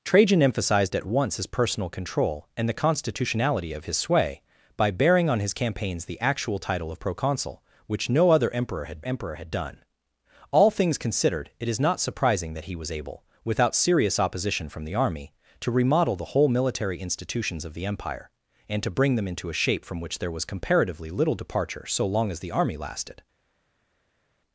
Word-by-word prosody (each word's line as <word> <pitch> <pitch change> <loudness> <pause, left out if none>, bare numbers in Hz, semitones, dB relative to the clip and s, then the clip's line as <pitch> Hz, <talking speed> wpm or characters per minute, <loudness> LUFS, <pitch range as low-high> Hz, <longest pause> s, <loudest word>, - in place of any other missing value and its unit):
Trajan 195 -2 +7
emphasized 105 -7 +3
at - - -2
once 135 +8 0
his - - -3
personal 110 -6 -1
control 85 -4 -3
and 115 0 0
the 115 - 0
constitutionality 130 - 0
of 75 -1 -9
his - - -1
sway, - - +2 0.3
by 105 - +3
bearing 165 - +4
on 120 - +2
his 100 -1 -1
campaigns 100 -7 -4
the - - -9
actual 120 -4 0
title 90 -5 -4
of 80 - -12
"proconsul," 135 +9 -2 0.3
which 105 +2 -3
no 165 +8 +6
other 160 - +6
emperor 120 -11 -3
had 80 0 -12
emperor 130 -1 -5
had 80 -1 -13
done. - - -6 0.7
All 205 +3 +8
things 180 -8 +1
considered, 110 -8 0
it 115 - -5
is 115 - -1
not - - +2
surprising 80 -2 +1
that 80 0 -9
he 90 +1 -8
was 80 -1 -7
able, 75 -3 -9 0.2
without 115 +1 +2
serious 170 - +4
opposition 90 -3 -1
from 80 +1 -10
the 90 - -6
army, 85 - -1 0.3
to 120 - -2
remodel 130 +8 +3
the - - -9
whole 145 +2 +5
military 120 -7 0
institutions 90 -1 -4
of 80 - -11
the 85 +3 -6
empire, 100 -2 -6 0.4
and 105 0 -2
to - - -2
bring 135 -1 +3
them 105 -4 -2
into 90 -1 -6
a - - -7
shape - - +1
from 85 - -8
which 85 - -5
there 90 -2 -4
was 80 -1 -4
comparatively 80 -1 0
little - - +1
departure - - -5
so - - +1
long 105 +1 0
as 85 - -7
the - - -9
army - - 0
lasted. - - -8
105 Hz, 190 wpm, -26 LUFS, 85-130 Hz, 0.7 s, All